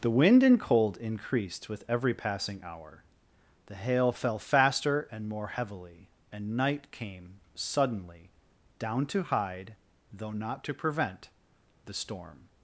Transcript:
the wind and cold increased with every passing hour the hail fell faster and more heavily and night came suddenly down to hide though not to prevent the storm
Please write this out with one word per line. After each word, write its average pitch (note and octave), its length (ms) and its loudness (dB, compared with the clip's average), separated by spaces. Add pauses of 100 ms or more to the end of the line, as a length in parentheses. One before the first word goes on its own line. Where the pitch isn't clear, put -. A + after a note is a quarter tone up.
the A#2+ 80 2
wind E3+ 320 8
and B3+ 180 8
cold A2 380 4
increased A2 720 -4
with G#2+ 180 -8
every A#2+ 260 0
passing G2+ 500 -4
hour E2 400 -14 (680)
the G2+ 60 -12
hail B2 360 2
fell A#2 280 -2
faster D3 720 4
and A2 180 -8
more G#2+ 180 -4
heavily F#2+ 640 -8 (220)
and G#2 260 -6
night C#3+ 340 -2
came F#2+ 500 -14 (120)
suddenly F#2 800 -2 (480)
down A2+ 280 0
to F#3+ 160 -2
hide F#2+ 520 -2 (360)
though G#2+ 200 -8
not A2 320 -6
to D3+ 100 -6
prevent D3 560 -4 (560)
the G#2 80 -12
storm E2+ 560 -12 (140)